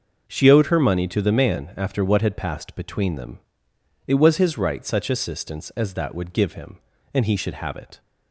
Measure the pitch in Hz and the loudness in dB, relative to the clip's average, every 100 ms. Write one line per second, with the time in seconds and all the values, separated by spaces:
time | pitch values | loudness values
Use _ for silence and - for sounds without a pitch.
0 | _ _ _ - 131 147 147 165 127 92 | _ _ _ 4 8 8 6 2 2 2
1 | 90 - 101 113 127 90 73 - 98 - | 0 0 2 2 2 0 -6 -6 -6 -2
2 | 95 104 107 - 92 73 - - 87 - | 0 2 0 -2 -6 -6 -10 -12 -8 -4
3 | 98 73 60 - _ _ _ _ _ _ | -2 -4 -10 -14 _ _ _ _ _ _
4 | - 139 156 160 180 131 87 71 - 107 | -2 4 4 4 -2 0 -2 -2 -4 -4
5 | - 127 - 76 - 78 - - 107 92 | -2 -4 -4 -8 -8 -10 -10 -6 -4 -4
6 | 73 82 87 110 95 - 71 - _ _ | -6 -6 -4 0 0 -2 -16 -18 _ _
7 | _ 139 107 101 - 80 78 - - - | _ -2 0 -2 -4 -8 -8 -10 -14 -20
8 | _ _ _ | _ _ _